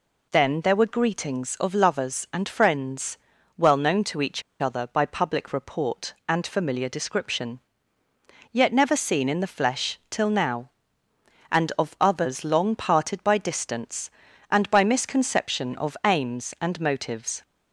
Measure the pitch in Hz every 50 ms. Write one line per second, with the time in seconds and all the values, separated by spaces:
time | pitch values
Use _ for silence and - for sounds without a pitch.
0 | _ _ _ _ _ _ - 165 143 135 147 160 156 185 196 196 226 214 - 240
1 | 240 233 190 - - 147 131 127 127 - - - - 190 180 208 196 180 143 135
2 | 131 131 131 - - _ - 175 196 - - - 226 190 156 139 135 131 135 131
3 | - - - _ _ _ _ _ _ _ _ - 165 156 143 139 143 156 175 208
4 | 202 - - 151 143 - - - - _ _ _ 139 127 120 123 120 - _ 151
5 | 147 - - - 185 160 - 143 - - - 139 _ - - 170 151 120 - _
6 | - - - _ _ - 165 175 170 - - 202 180 143 127 127 127 127 - 151
7 | - - - 202 - - - - 127 117 120 127 _ _ _ _ _ _ _ _
8 | _ _ _ _ _ _ _ - - _ - 233 262 - 214 262 285 254 302 277
9 | - - 190 185 131 135 151 175 190 185 - - 143 123 131 - - - - _
10 | _ _ - - 214 214 214 202 170 135 120 120 123 131 _ _ _ _ _ _
11 | _ _ _ _ _ _ _ _ _ _ - 165 165 156 - - 156 147 - _
12 | - 196 185 - - 127 131 - - 156 156 160 185 214 220 - - - 175 156
13 | 156 - 208 185 _ 208 208 208 - 175 - - - - 120 117 113 _ - -
14 | - - _ _ _ - - _ _ _ 202 202 202 - - 202 196 208 247 254
15 | - - - 269 254 - - - - - - - 135 123 127 - - 151 - -
16 | - 214 190 156 131 120 120 123 - - - _ - 170 175 160 160 147 139 135
17 | - - 117 113 117 - - - _ _ _ _ _ _